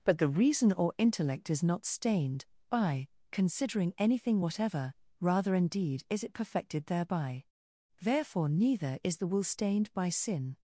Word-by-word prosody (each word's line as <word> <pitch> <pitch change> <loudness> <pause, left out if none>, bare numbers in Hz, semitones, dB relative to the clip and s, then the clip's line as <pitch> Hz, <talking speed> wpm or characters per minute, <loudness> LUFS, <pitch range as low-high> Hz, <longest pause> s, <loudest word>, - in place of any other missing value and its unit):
But 190 -4 +4
the 160 -1 +4
reason 225 - +5
or 175 -2 +1
intellect 180 -11 +1
is 155 -1 0
not 175 +1 +1
stained 145 - 0 0.2
by 165 - 0 0.2
considering 195 - 0
anything 225 0 +2
whatever; 170 -7 -2 0.3
rather 190 +2 +2
indeed 175 -6 0
is 210 +2 -2
it - - -9
perfected 180 -8 -4
thereby. 165 -7 -3 0.6
Therefore 225 - 0
neither 165 - +1
is 180 -3 -1
the 190 - -2
will 195 +2 +1
stained 210 +3 0
by 185 -2 -1
sin. 150 - -2
180 Hz, 145 wpm, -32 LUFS, 155-215 Hz, 0.6 s, reason